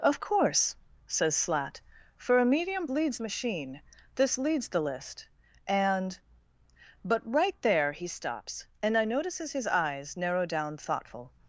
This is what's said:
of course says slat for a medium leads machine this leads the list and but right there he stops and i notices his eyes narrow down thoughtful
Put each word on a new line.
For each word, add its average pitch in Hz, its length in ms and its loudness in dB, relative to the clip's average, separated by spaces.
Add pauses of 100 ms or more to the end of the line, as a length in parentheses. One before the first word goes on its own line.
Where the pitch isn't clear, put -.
of 285 160 4
course 294 560 2 (300)
says 160 320 0
slat 147 420 -2 (380)
for 247 220 4
a 247 60 6
medium 349 420 2
leads 277 340 0
machine 170 600 -6 (360)
this 262 200 4
leads 277 300 0
the 170 140 2
list 139 480 -6 (400)
and 190 500 2 (880)
but 220 200 2
right 302 360 2
there 156 320 4
he 175 160 -8
stops - 580 -8 (160)
and 214 140 2
i 220 80 2
notices 302 480 -4
his 220 160 -4
eyes 143 480 -2
narrow 180 280 0
down 156 340 -4
thoughtful 127 520 -6 (180)